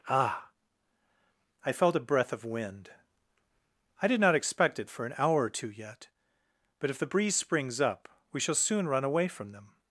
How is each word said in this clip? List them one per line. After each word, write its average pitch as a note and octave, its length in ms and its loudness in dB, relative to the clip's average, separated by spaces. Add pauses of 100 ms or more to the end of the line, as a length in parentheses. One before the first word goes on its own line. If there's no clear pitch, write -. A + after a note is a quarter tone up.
"Ah! C3 420 0 (1120)
I C3+ 80 0
felt E3+ 240 2
a D#3+ 40 2
breath B2+ 340 2
of A2 100 -8
wind. G#2 480 -8 (1080)
I G3 60 2
did A#3+ 120 2
not F#3 160 6
expect - 440 2
it G#2+ 100 -8
for - 160 -8
an A#2+ 120 -8
hour D3+ 260 4
or A2+ 60 0
two A2+ 200 -8
yet; G#2+ 400 -16 (720)
but C#3+ 100 -2
if C3+ 80 -6
the - 80 0
breeze G3+ 300 0
springs C3 440 -2
up, B2 300 0 (220)
we C#3+ 80 -6
shall D3+ 160 -2
soon G3+ 320 0
run C3+ 160 0
away D#3+ 240 0
from G#2 240 -10
them." G2+ 240 -20 (160)